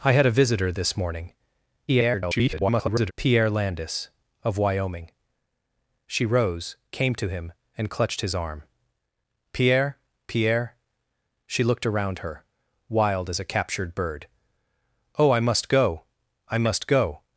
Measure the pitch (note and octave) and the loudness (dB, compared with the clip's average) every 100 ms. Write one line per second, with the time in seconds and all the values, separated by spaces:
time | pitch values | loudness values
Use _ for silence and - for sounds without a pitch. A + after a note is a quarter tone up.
0 | C#3 C3 C3 A2+ C3 A2 F#2 F#2 F2 - | 4 4 4 4 2 2 0 -2 -4 -2
1 | F2 E2 F2 _ _ _ _ _ - B2+ | -4 -6 -12 _ _ _ _ _ 0 2
2 | A#2 A2+ F2+ G#2+ B2 - G2 A2+ G2 G#2 | 2 0 -2 0 0 2 2 2 0 0
3 | G2+ - C3+ A#2 A2 G#2 G2+ F2 D#2+ - | 0 0 2 4 4 0 -2 -4 -6 -8
4 | - _ _ _ A#2+ G2+ G2+ G2 F#2+ E2+ | -10 _ _ _ -4 0 0 0 -4 -6
5 | E2+ _ _ _ _ _ _ _ _ _ | -14 _ _ _ _ _ _ _ _ _
6 | _ - A#2 B2 G#2+ E2+ - - _ - | _ -4 0 2 0 -2 -10 -16 _ -4
7 | C3 A#2 G2 F#2 E2 - _ - G#2+ - | -2 -2 -4 -6 -10 -16 _ -8 -8 -2
8 | A#2 - G2+ F2+ E2 D2+ - _ _ _ | -2 -2 -4 -4 -6 -10 -16 _ _ _
9 | _ _ _ _ _ - B2+ C3 C#3+ - | _ _ _ _ _ 0 4 4 0 -6
10 | _ _ - A#2 A2 A#2 A#2+ _ _ _ | _ _ -4 0 2 0 -4 _ _ _
11 | _ _ _ _ _ - A#2 A#2+ A#2 G#2 | _ _ _ _ _ 0 0 2 0 -2
12 | G2 F#2 E2 D#2 _ _ _ _ _ A2 | -2 -4 -8 -12 _ _ _ _ _ 0
13 | G#2 F#2+ F2+ F2 F#2 G#2+ F#2 - F2 F2+ | 2 0 -4 -6 -2 -2 -2 -4 -6 -4
14 | E2+ D2 - _ _ _ _ _ _ _ | -6 -6 -14 _ _ _ _ _ _ _
15 | _ - D3+ A#2 A#2+ A2 - C3+ A2+ E2 | _ 2 4 4 2 0 2 2 2 -2
16 | _ _ _ _ _ A2+ A2+ G#2 - C#3 | _ _ _ _ _ 0 0 -2 0 2
17 | F#2+ D2+ _ | 2 -4 _